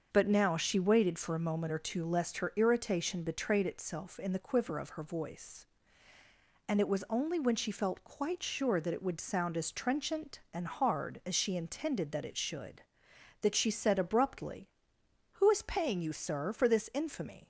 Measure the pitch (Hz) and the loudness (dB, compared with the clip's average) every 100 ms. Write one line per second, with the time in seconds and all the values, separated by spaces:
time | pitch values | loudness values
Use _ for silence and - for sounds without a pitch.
0 | _ 202 196 208 202 160 - 196 180 226 | _ 4 6 4 4 2 0 0 4 4
1 | 185 170 - 165 165 160 165 156 - 180 | 4 -2 -4 -2 -2 -2 -2 -4 -4 -4
2 | 165 175 165 - 175 - 226 240 - 180 | 0 0 0 -4 -2 2 4 4 2 -2
3 | - 180 165 - - 208 180 - - 156 | 0 -4 -4 -4 2 2 2 -4 -8 -8
4 | 180 - 190 185 - 247 233 147 139 - | -8 -8 -4 -4 0 0 0 -6 -6 -10
5 | 156 165 151 - - - - _ _ _ | -6 -6 -6 -10 -16 -20 -20 _ _ _
6 | - - - _ _ _ - 208 185 196 | -20 -20 -20 _ _ _ 0 2 4 2
7 | - 226 311 349 247 226 - - 196 185 | 0 -2 0 2 2 0 -2 -2 -2 -2
8 | - - 294 359 - - 269 185 160 165 | -12 -6 -4 -4 -4 -2 2 2 0 -2
9 | 185 165 - 185 175 165 160 - - 285 | -2 -4 -2 -2 0 -2 -4 -4 -2 -2
10 | - 311 302 - _ 175 175 - 247 156 | -2 -6 -8 -16 _ -8 -8 0 2 2
11 | - 131 - - - 180 165 - 311 233 | -4 -8 -4 -2 0 -2 -4 -6 -2 0
12 | 147 151 - - - 147 107 - - _ | -2 -4 -6 -6 -6 -6 -10 -14 -20 _
13 | _ - - _ 208 - 226 - 233 190 | _ -20 -20 _ 0 2 0 2 2 2
14 | 175 220 269 - - - 190 _ _ _ | 2 2 2 -2 -8 -8 -14 _ _ _
15 | _ _ _ - 392 403 - 403 320 180 | _ _ _ 4 6 6 0 -2 0 0
16 | 160 - - 147 156 226 233 220 - 269 | -2 -4 -4 -2 -2 2 4 4 2 -4
17 | 311 - 135 95 | -4 -6 -10 -10